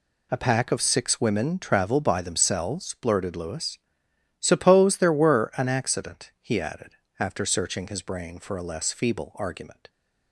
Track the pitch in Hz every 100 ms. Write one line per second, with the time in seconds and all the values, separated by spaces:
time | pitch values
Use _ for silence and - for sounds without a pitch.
0 | _ _ _ 131 127 117 123 131 - 135
1 | - - 113 104 139 185 - 101 92 143
2 | 147 90 90 82 - 92 87 170 - -
3 | - 101 90 85 82 139 - - _ _
4 | _ _ _ _ - 180 190 190 190 -
5 | 180 147 160 123 113 - 127 131 - -
6 | 82 87 - _ - 107 76 - - _
7 | _ _ 98 - 101 - 90 - 90 98
8 | - 92 85 87 - 95 87 80 - -
9 | 123 113 73 - 95 - - - - _
10 | _ _ _